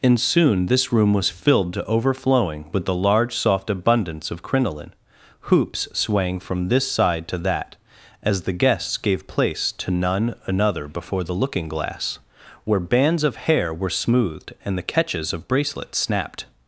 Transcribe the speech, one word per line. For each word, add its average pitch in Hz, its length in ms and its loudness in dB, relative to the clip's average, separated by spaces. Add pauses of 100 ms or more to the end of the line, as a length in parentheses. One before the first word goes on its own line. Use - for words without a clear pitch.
And 123 160 6
soon 113 460 2
this 123 260 0
room 107 220 6
was 98 160 0
filled 98 440 2
to 95 120 -6
overflowing 113 840 0
with 92 140 -2
the 92 100 0
large 104 400 2
soft 98 340 0
abundance 92 600 0
of - 100 -8
crinoline; 85 540 -2 (560)
hoops - 420 2
swaying 92 460 0
from 90 300 -2
this 131 220 2
side 85 360 0
to 90 100 -4
that, 85 380 -4 (480)
as 98 180 0
the 95 120 -4
guests 110 440 0
gave 95 300 -2
place - 460 -2
to - 180 -6
none 92 420 0 (140)
another 95 400 0
before 87 360 -4
the 85 120 -4
looking 92 340 -2
glass, - 480 -6 (460)
where 104 160 0
bands 139 440 2
of 143 120 0
hair 107 360 0
were 87 200 -2
smoothed 113 640 0 (100)
and 98 100 -2
the 92 80 -4
catches - 500 -2
of 82 140 -8
bracelets - 520 -2
snapped. - 480 -4 (220)